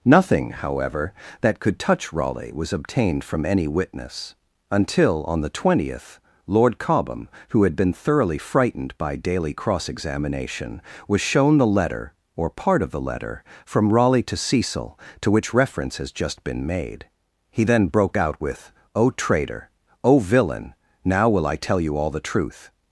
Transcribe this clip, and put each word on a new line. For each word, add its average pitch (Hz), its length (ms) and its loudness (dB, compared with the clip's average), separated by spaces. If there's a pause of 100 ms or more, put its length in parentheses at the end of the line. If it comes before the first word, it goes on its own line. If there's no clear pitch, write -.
Nothing, 117 440 4
however, 69 640 -4 (280)
that 107 180 0
could 98 180 -2
touch - 340 -2
Raleigh 64 420 -4
was 80 200 -6
obtained 85 500 -2
from 76 220 -4
any 90 220 0
witness - 680 -6 (360)
until, 101 540 2
on 82 160 -2
the 76 80 -4
twentieth, 73 680 -2 (300)
Lord 113 320 2
Cobham, 65 500 -2 (200)
who 107 140 4
had 87 120 2
been 92 180 2
thoroughly 113 440 0
frightened 87 600 -2
by 73 200 -4
daily 85 360 -2
cross - 360 -4
examination, 69 920 -6 (280)
was 101 100 2
shown 147 380 4
the 127 100 4
letter, 80 460 0 (240)
or 82 120 -2
part 185 320 0
of 76 100 -2
the 71 100 -6
letter, 58 420 -8 (220)
from 107 260 2
Raleigh 120 320 4
to - 140 -6
Cecil - 600 -2 (220)
to 107 120 2
which 107 220 2
reference 110 440 0
has 67 160 -8
just - 320 -6
been 65 200 -4
made. 76 400 -6 (460)
He 113 140 0
then 110 240 4
broke 98 300 2
out 80 260 0
with, - 300 -8 (220)
'O 117 160 4
traitor! 67 600 -2 (340)
O 131 160 8
villain! 87 560 0 (280)
now 95 260 4
will 87 180 2
I 76 80 0
tell 95 240 0
you 76 180 -2
all 76 140 -2
the 76 80 -6
truth!' - 500 -4 (220)